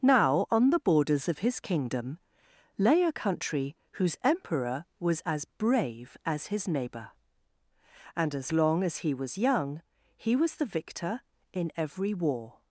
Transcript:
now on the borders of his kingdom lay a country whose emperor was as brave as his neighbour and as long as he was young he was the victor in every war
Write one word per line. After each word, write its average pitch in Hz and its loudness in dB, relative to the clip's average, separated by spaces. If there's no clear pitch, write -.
now 185 4
on 240 4
the 339 2
borders 147 2
of 160 -4
his 247 -2
kingdom 131 -4
lay 285 4
a 339 2
country 156 -4
whose 175 0
emperor 151 -2
was 170 0
as 151 -4
brave 143 -4
as 151 -4
his 202 -4
neighbour 123 -4
and 160 0
as 135 -6
long 160 4
as 180 -2
he 156 -2
was 131 -6
young 175 0
he 226 0
was 311 0
the 302 -2
victor 180 -6
in 170 -2
every 185 -4
war 135 -4